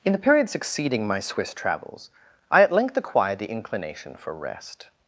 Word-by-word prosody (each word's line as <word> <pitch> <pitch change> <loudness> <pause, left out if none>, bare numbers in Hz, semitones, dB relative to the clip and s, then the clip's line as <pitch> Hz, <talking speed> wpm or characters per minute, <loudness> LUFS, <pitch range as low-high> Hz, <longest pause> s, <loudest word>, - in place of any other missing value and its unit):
In 195 - +2
the 195 - 0
period 285 +1 +5
succeeding 130 - -3
my 95 -1 -1
Swiss 95 - -5
travels - - -6 0.4
I 190 - +8
at 200 -3 +7
length 240 +8 +1
acquired 100 - 0
the 105 +1 -8
inclination 105 -8 -9
for - - -10
rest. - - -12
150 Hz, 175 wpm, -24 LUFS, -, 0.4 s, I